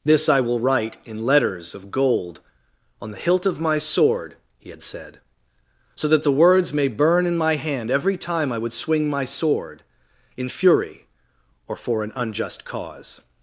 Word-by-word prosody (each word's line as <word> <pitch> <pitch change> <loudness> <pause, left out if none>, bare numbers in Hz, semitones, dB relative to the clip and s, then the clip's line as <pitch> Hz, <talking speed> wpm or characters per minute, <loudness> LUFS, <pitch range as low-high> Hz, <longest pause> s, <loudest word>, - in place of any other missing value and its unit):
This 155 0 +7
I 145 -3 +4
will 120 -1 -1
write 120 -3 -1
in 110 -1 -8
letters 95 - +1
of 100 0 -15
gold 125 -11 -1 0.6
on 105 - -9
the - - -13
hilt 180 +2 0
of 190 -5 -1
my 160 -1 0
sword/ 155 0 +3 0.2
he - - -17
had - - -15
said, - - -4 0.7
so 150 - -2
that 155 -1 +3
the 145 - +2
words 175 +4 +4
may 145 -2 +1
burn 165 +8 +2
in 170 -1 -1
my 160 -1 +1
hand 135 -5 -5
every 165 +8 0
time 165 -7 -2
I 115 - -4
would 115 +1 -5
swing 150 +5 +1
my 140 -2 -2
sword 150 +4 -1 0.5
in 125 0 -5
fury, 180 +7 +1 0.6
or - - -6
for 110 -3 -3
an 105 - -11
unjust 120 -5 -4
cause.' - - -8
145 Hz, 180 wpm, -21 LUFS, 120-160 Hz, 0.7 s, This